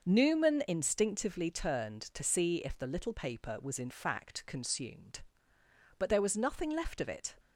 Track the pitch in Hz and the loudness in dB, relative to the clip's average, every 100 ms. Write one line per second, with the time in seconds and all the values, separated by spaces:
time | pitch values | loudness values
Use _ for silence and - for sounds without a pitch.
0 | - 208 285 320 311 294 - 165 - - | 6 6 6 6 4 4 0 0 0 2
1 | 214 208 208 180 170 - 180 131 110 107 | 0 0 -4 -2 -4 -2 0 0 -2 -8
2 | - - 143 - 170 170 135 - 131 170 | -12 -6 0 2 2 0 -2 -6 -4 -4
3 | - 220 139 117 - 107 135 131 123 - | -4 -4 -6 -6 -6 -6 -6 -6 -6 -4
4 | 170 110 - - - 135 117 - 123 - | -4 -4 -8 -14 -8 -8 -4 -4 -6 -10
5 | 95 - - _ _ _ _ _ - - | -14 -14 -14 _ _ _ _ _ -20 -4
6 | 185 208 202 208 254 - 311 311 330 - | 2 4 4 2 0 0 -2 0 -2 -4
7 | 135 - - - _ | -6 -6 -10 -14 _